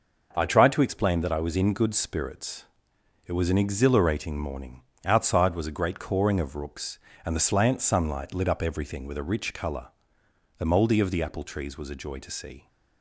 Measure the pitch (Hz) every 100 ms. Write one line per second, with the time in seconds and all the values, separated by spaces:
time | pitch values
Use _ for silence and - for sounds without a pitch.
0 | _ _ _ - 85 110 131 135 131 -
1 | 101 85 82 80 82 85 98 101 110 107
2 | - 85 65 64 - - - _ _ _
3 | _ _ - 87 87 98 101 101 131 120
4 | 85 76 80 73 73 67 65 64 _ _
5 | 90 110 - 90 92 85 78 76 85 95
6 | - 95 104 95 71 73 73 - - -
7 | - - 87 80 - 98 113 127 - 95
8 | 78 69 69 90 87 80 85 78 73 71
9 | 67 71 73 110 - - 82 69 - _
10 | _ _ _ _ _ _ 80 90 113 107
11 | 95 90 78 - 73 78 69 69 71 69
12 | 76 67 - - 71 65 _ _ _ _